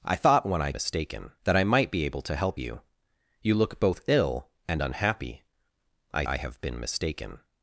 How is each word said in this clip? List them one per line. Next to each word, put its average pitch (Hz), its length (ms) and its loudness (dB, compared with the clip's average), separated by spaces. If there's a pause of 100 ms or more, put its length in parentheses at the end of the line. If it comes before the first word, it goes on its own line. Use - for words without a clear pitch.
I 87 120 -2
thought 139 320 4
when 90 140 0
I 71 100 0
mistaken - 600 -6 (120)
that 92 120 4
I 95 80 4
might 123 260 4
be 80 140 0
able 69 180 -4
to - 140 -4
help 95 240 -2
you. 60 240 -8 (600)
You 107 120 2
look 107 260 0
both 95 280 2
ill 76 420 0 (180)
and 80 140 0
unhappy. 69 640 -4 (680)
I 76 120 -2
I 67 120 -2
have 64 260 -8
been 60 180 -6
mistaken." 57 600 -6 (220)